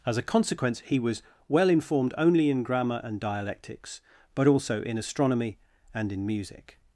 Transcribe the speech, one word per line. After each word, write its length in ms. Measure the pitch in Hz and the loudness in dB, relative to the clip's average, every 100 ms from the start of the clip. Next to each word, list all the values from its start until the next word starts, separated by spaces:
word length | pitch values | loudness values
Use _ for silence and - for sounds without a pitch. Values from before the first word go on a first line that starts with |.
As 120 | - 117 | -2 -4
a 40 | |
consequence 580 | - 226 220 - 127 113 | 2 0 2 -2 -2 -4
he 180 | - 127 | -2 0
was 220 | 117 110 - _ _ | 0 -4 -10 _ _
well 220 | 147 190 | 2 4
informed 440 | 165 - 147 127 - | 4 2 0 0 2
only 320 | 160 170 147 | 4 4 4
in 140 | 131 | 0
grammar 380 | 117 127 123 120 | 0 -2 0 -4
and 160 | 117 104 | -6 -6
dialectics, 800 | 107 101 101 - - - - - _ _ _ | -4 -4 -6 -8 -12 -16 -16 -18 _ _ _
but 120 | - 135 | 2 4
also 340 | 143 - 107 | 4 0 -4
in 160 | - 113 | -4 -6
astronomy 640 | - - 135 123 117 - _ _ - | -6 0 0 2 -2 -6 _ _ -12
and 180 | 113 104 | -6 -4
in 140 | 98 | -4
music. 560 | 101 104 95 - - _ _ | -4 -4 -6 -14 -20 _ _